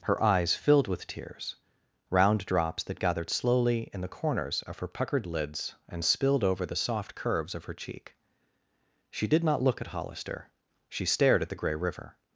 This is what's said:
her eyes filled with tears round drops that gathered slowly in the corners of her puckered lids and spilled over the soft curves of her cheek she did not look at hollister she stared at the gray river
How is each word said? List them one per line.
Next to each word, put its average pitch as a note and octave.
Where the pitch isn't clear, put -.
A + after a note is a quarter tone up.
her -
eyes F#2
filled C#3+
with F#2
tears -
round F#2+
drops E2
that -
gathered F2
slowly A#2+
in F#2+
the F2+
corners F2+
of -
her F2+
puckered B2+
lids D#2
and E2+
spilled C3+
over F#2+
the E2
soft A2
curves F2
of E2+
her F2
cheek -
she -
did D#3+
not D3+
look B2+
at -
hollister -
she -
stared B2
at E2+
the -
gray D#2+
river E2+